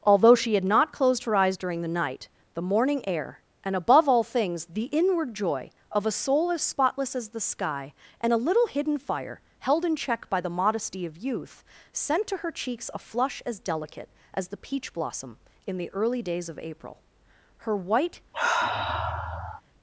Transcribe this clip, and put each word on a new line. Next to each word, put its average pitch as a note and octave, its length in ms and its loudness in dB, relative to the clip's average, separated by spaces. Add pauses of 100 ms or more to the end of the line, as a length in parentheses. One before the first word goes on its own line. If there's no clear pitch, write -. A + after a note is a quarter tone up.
Although G#3 320 10
she A#3 200 0
had F#3+ 100 2
not A3+ 280 2
closed B3+ 320 2
her A3 100 0
eyes F#3+ 220 2
during F3 240 -4
the E3+ 60 -4
night, E3 400 -4 (280)
the E3+ 60 -4
morning A#3 460 0
air, C#3+ 340 -4 (220)
and G3 120 -2
above C4+ 340 6
all A#3+ 140 6
things F#3 420 -2
the G#3 200 -4
inward D#4+ 500 0
joy E3 340 -2 (220)
of G#3 160 0
a G#3+ 40 0
soul D4 380 0
as F4 140 -2
spotless C4 520 0
as A3+ 140 -6
the A3+ 100 -8
sky, D3 540 -6 (260)
and A#3 140 2
a A#3 40 4
little F#4 280 4
hidden D4 320 -2
fire, C3 440 -6 (180)
held D4+ 260 2
in E4 100 2
check - 340 -4
by F3+ 120 0
the E3+ 80 -6
modesty F#3+ 560 -2
of D#3+ 180 -12
youth, A#3 400 -6 (300)
sent F#4 320 -2
to F#4+ 120 -6
her E4+ 140 -6
cheeks - 440 -8
a G3 40 -6
flush B3 460 -4
as A3+ 140 -6
delicate D#3 500 -6 (240)
as F3+ 140 -4
the F3+ 100 -10
peach - 340 -8
blossom B2+ 460 -8 (300)
in F#3 100 -4
the F3 140 -6
early A#3 320 -2
days F3 260 -4
of D#3 100 -12
April. - 420 -12 (560)
Her G#3+ 200 -4
white G#3+ 440 0 (1600)